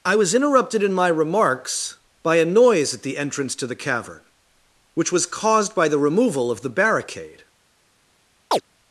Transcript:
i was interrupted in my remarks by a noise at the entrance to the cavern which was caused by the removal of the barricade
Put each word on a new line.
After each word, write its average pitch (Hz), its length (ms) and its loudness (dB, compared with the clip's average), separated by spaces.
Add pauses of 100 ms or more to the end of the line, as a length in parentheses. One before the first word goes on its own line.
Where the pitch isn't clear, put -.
i 185 120 2
was 196 180 2
interrupted 254 480 2
in 202 120 0
my 180 160 2
remarks 160 880 -2 (260)
by 165 140 2
a 165 80 4
noise 190 500 4
at 113 80 -20
the 139 160 -6
entrance 143 360 -6
to 135 120 -8
the 120 80 -8
cavern 113 460 -6 (760)
which 165 160 -2
was 180 160 0
caused 214 480 -2
by 170 120 2
the 147 120 0
removal 147 500 0
of 117 120 -6
the 131 100 -8
barricade 123 720 -4 (1500)